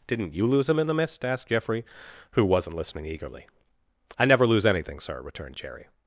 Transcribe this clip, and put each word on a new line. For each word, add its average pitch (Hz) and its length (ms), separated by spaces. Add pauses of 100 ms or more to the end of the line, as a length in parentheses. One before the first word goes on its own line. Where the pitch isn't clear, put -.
"Didn't 104 260
you 92 120
lose 135 220
him - 120
in 156 80
the 156 60
mist?" 156 300
asked 127 260
Geoffrey, 113 360 (480)
who 117 120
wasn't 90 320
listening 78 300
eagerly. 78 400 (720)
"I 123 80
never 127 200
lose 110 200
anything, 76 340
sir," 67 200
returned 67 360
Jerry. - 320 (180)